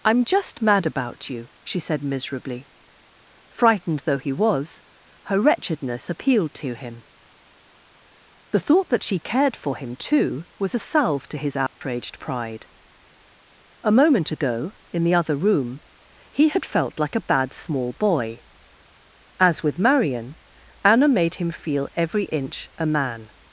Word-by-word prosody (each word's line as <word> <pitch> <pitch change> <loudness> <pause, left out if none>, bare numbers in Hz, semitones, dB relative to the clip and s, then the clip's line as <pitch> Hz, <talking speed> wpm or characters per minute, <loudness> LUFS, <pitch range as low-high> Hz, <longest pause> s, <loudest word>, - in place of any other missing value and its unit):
"I'm 230 +3 +4
just 380 - 0
mad 205 -5 +5
about 125 -6 -4
you," 120 -2 -9
she 180 - -2
said 155 -3 -3
miserably. 135 -2 -5 0.8
Frightened 195 -10 +3
though 140 -1 0
he 135 +1 -4
was, 165 -5 0 0.4
her 195 -1 +1
wretchedness 155 - 0
appealed 190 - +1
to 130 -4 -3
him. 115 -1 -12 1.5
The - - +2
thought 360 +5 +3
that 240 - +1
she 190 - +1
cared 265 - +1
for 140 -2 -4
him, 125 -4 -8
too, 170 - +1
was 195 -1 -1
a 240 - 0
salve 215 - +1
to 150 - -6
his 145 -1 -4
outraged 130 -2 -4
pride. 115 -3 -6 1.2
A 210 - +3
moment 245 - +5
ago, 145 - -2 0.2
in 170 -1 0
the 170 +1 +3
other 165 -3 +2
room, 140 - 0 0.5
he 305 +2 +5
had 375 +5 -1
felt - - -2
like 150 +5 -2
a 220 -6 -3
bad 130 -1 +2
small 130 -6 -3
boy. 145 - -1 1.0
As 180 -1 +4
with 150 +2 -1
Marion, 160 - +2 0.4
Anna 230 +9 +7
made 175 -9 +2
him 170 -2 -3
feel 145 -4 -3
every 170 +5 0
inch 140 -4 -4
a 165 - -2
man. 130 -8 -2
155 Hz, 150 wpm, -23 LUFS, 135-210 Hz, 1.5 s, Anna